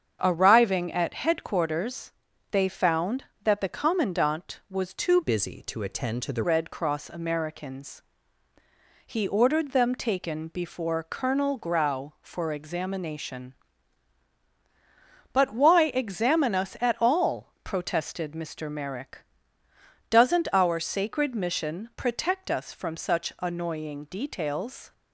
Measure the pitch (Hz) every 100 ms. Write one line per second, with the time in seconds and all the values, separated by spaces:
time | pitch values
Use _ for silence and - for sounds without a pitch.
0 | _ _ 185 165 190 233 226 185 175 175
1 | 175 - 294 330 - 190 160 160 220 -
2 | - _ _ _ _ 196 190 - 180 165
3 | 180 262 - _ - 202 190 - 302 370
4 | 226 175 151 156 - - _ 190 185 -
5 | - 359 - 110 98 - - 113 98 -
6 | 120 120 135 120 175 160 165 - 160 143
7 | - 170 165 165 156 - 139 127 - -
8 | _ _ _ _ _ _ _ _ _ _
9 | _ 226 202 208 254 311 294 262 240 247
10 | 240 185 - 156 160 180 175 - 165 160
11 | 160 - 254 277 285 254 170 170 147 135
12 | 143 _ - - 160 147 147 175 185 190
13 | 170 151 - 127 127 _ _ _ _ _
14 | _ _ _ _ _ _ _ _ _ _
15 | - - _ 262 269 220 285 359 320 254
16 | 220 180 233 320 262 190 190 - 247 -
17 | 233 277 196 117 - _ - 185 - 170
18 | - - 156 156 160 - 151 151 139 127
19 | 135 - _ _ _ _ _ _ - _
20 | _ 226 247 349 320 196 180 165 - 202
21 | 208 - 294 233 175 - 151 165 226 -
22 | 254 233 - 381 - 139 - - 175 165
23 | - 170 - - 180 175 170 156 156 143
24 | 147 190 277 - 151 147 233 - - _
25 | _